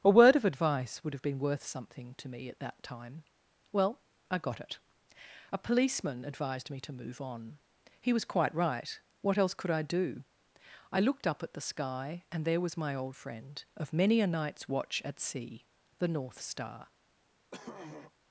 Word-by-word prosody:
A 195 - +10
word 235 +6 +13
of 285 - +4
advice 145 - +1
would 155 -2 -3
have 140 - -7
been 140 -1 -1
worth 145 +1 -1
something 125 0 -9
to - - -11
me 125 0 -9
at - - -13
that - - -8
time. 125 +6 -12 0.5
Well! 200 +2 +2 0.3
I - - +2
got - - -4
it: - - -9 0.7
a - - -2
policeman 240 - +2
advised 135 -3 -5
me 135 - -7
to 145 - -10
move 125 +1 -10
on. 120 0 -9 0.4
He 245 - +3
was 230 -3 +3
quite 165 -3 +1
right; 160 -8 -1 0.2
what 200 0 +3
else 195 -1 +4
could 180 - -3
I 160 -1 +2
do? 175 +4 -1 0.7
I 190 - +4
looked 270 0 +2
up 155 -3 0
at - - -7
the 145 - -9
sky, 135 +6 -4
and 160 -2 -3
there 165 +1 +3
was 175 -2 -2
my 150 -4 -2
old 130 0 -5
friend 135 +4 -11
of 155 0 -7
many 210 +7 +6
a 205 - +4
night's 160 -4 -2
watch 135 - -1
at 145 - -8
sea, 120 -2 -5 0.3
the 175 - +1
north 140 -6 -4
star. - - -7
150 Hz, 185 wpm, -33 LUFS, 130-180 Hz, 0.7 s, word